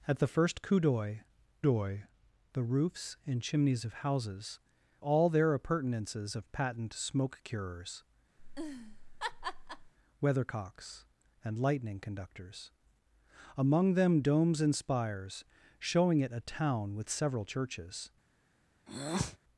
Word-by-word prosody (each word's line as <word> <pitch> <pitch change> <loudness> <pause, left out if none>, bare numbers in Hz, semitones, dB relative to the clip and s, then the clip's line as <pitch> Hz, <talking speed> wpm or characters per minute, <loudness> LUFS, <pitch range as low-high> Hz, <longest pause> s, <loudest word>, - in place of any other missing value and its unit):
At 145 -2 +2
the 145 - +3
first 165 +4 +2
coup 200 -1 +4
d'oeil 110 - +1 0.4
d'oeil, 105 -9 +2 0.5
the 130 - -1
roofs 140 +9 -1
and 125 -4 -2
chimneys 140 -5 +2
of 115 -3 -6
houses, 110 -8 -4 0.4
all 155 +4 +5
their 155 -1 +5
appurtenances 120 - -2
of 110 - -9
patent 115 -6 -3
smoke 135 +2 -2
curers, 95 -5 -8 2.2
weathercocks, 125 - -2 0.4
and 110 0 -4
lightning 125 -7 0
conductors; 95 -1 -12 0.8
among 155 +8 +5
them 180 -4 +6
domes 155 +3 +4
and 150 -2 +4
spires, 110 -10 -3 0.3
showing 175 -3 +4
it 130 -4 0
a 120 - -6
town 115 -8 -2
with 110 - -8
several 130 -9 -1
churches. 110 -6 -6
130 Hz, 105 wpm, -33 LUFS, 110-150 Hz, 2.2 s, them